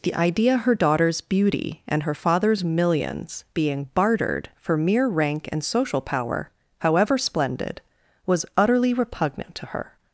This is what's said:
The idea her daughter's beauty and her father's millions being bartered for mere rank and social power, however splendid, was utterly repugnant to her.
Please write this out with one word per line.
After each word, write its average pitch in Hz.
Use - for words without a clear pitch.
The 175
idea 214
her 240
daughter's 165
beauty 190
and 151
her 151
father's 185
millions 165
being 143
bartered 185
for 160
mere 208
rank 151
and 156
social 233
power, 123
however 180
splendid, -
was 180
utterly 247
repugnant -
to -
her. -